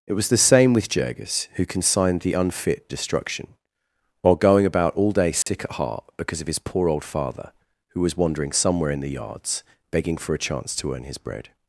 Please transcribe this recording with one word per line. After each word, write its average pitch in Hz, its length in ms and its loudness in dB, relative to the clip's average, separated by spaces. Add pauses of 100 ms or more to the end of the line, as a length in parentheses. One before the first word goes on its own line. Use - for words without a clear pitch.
It 107 60 -2
was 104 160 -2
the 120 80 4
same 127 360 8
with 113 160 2
Jurgis, - 640 -4
who 92 100 2
consigned 92 560 2
the 92 120 0
unfit 90 580 -2
destruction, - 680 -6 (680)
while 90 140 6
going 98 300 4
about 87 300 0
all 101 180 0
day 90 180 2
sick - 320 -4
at - 100 -10
heart 58 300 -6 (140)
because 80 240 -6
of 76 60 -6
his 80 120 -4
poor 90 300 -2
old 76 160 -2
father, - 480 -6 (400)
who 87 80 -2
was 85 160 0
wandering 76 340 0
somewhere 85 400 0
in 71 100 -2
the 69 80 -6
yards 58 540 -8 (260)
begging 82 280 0
for - 180 -4
a 73 40 -6
chance - 360 -6
to 67 180 -6
earn 62 120 -8
his 64 160 -12
bread. 55 300 -12 (200)